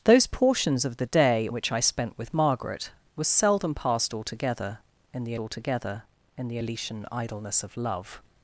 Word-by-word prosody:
Those 235 +3 +9
portions 205 - +3
of 130 -4 -5
the 125 - -2
day 120 -5 +4
which 120 - -2
I 115 - 0
spent 120 -1 +2
with 115 +1 -10
Margaret, 150 -6 0 0.3
were 155 - -3
seldom 200 -4 +4
passed 115 -3 0
altogether 110 -2 -5 0.3
in 125 -1 -6
the 115 0 -6
altogether 110 -1 -5 0.3
in 125 -1 -6
the 120 0 -6
Elysian 115 -2 -6
idleness 110 -4 -2
of 105 - -14
love. 115 -6 -6
120 Hz, 165 wpm, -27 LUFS, 110-140 Hz, 0.3 s, Those